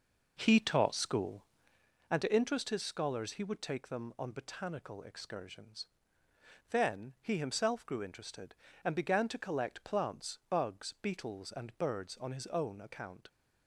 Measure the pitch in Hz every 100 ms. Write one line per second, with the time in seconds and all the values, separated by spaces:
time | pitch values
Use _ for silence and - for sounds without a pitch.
0 | _ _ _ - - 226 - 143 107 -
1 | - 117 95 101 _ _ _ _ _ _
2 | _ 165 - 220 240 277 - 208 - -
3 | 151 123 110 - 196 214 - 135 - 123
4 | 117 - 127 117 - - 185 156 - 101
5 | - - - 104 92 - 107 107 - _
6 | _ _ _ _ - - _ 240 190 98
7 | 120 - - 196 139 - 220 233 - 123
8 | 98 - - - - - - - 175 156
9 | 160 190 226 254 - 143 120 - - 208
10 | 135 - - - _ 175 120 95 - -
11 | 208 185 123 98 92 - 117 - 160 104
12 | 92 - 131 131 - 170 139 101 104 -
13 | 104 92 - _ _ _